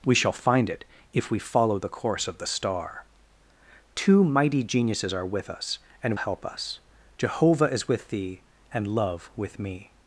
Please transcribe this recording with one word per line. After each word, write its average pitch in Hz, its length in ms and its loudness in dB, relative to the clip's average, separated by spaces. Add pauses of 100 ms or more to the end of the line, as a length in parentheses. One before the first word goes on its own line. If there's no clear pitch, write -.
We 127 100 6
shall - 160 2
find 123 380 2
it - 160 -8 (280)
if - 160 -2
we 110 100 0
follow 110 400 2
the 95 100 -4
course - 380 -4
of 87 100 -10
the 90 100 -10
star. 90 580 -6 (920)
Two 196 280 6
mighty 143 400 2
geniuses 110 500 0
are 92 120 -4
with 95 240 -4
us - 300 -10 (220)
and 110 180 -2
help - 300 -6
us: - 340 -10 (380)
Jehovah 156 480 4
is 131 240 -2
with 123 200 0
thee 95 340 -6 (300)
and 110 140 0
Love 101 480 -2
with 104 240 -6
me!" 98 340 -10 (140)